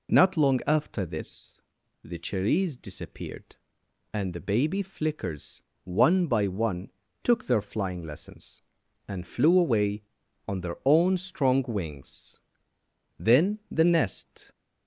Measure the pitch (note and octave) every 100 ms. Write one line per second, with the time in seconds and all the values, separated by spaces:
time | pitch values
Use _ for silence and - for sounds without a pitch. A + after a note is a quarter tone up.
0 | - B2+ F#3 - C#3+ C3 - D#3 - -
1 | E2+ D#2+ - - - - _ _ _ _
2 | - E2+ - F#2+ G2 E3+ F#3+ C3 G2+ -
3 | E2+ - E2 E2+ - - _ _ _ _
4 | _ G#2+ F#2+ F2 F#2 G#2+ D3+ F#3+ G3 -
5 | D3+ D3+ F2+ D2+ - - _ _ - F2+
6 | C3+ F#3 E3 A2+ G2+ F#2+ A2+ F2+ F#2+ _
7 | _ _ - A#3 - A2+ - A2 F#2+ F2+
8 | E2 D2 - - - - _ _ _ _
9 | - F#2 F2 - C#3+ F3+ E3 A2 G#2 G#2
10 | _ _ _ _ - G2 E2+ E2+ C#3 D#3
11 | F3+ F#3 - - C3+ C3 B2+ G#2+ D#2+ C#2+
12 | - - - - _ _ _ _ _ _
13 | _ _ F2+ B2+ F#3 G#3+ _ C3+ F3 E3+
14 | G#2+ - - - - _ _ _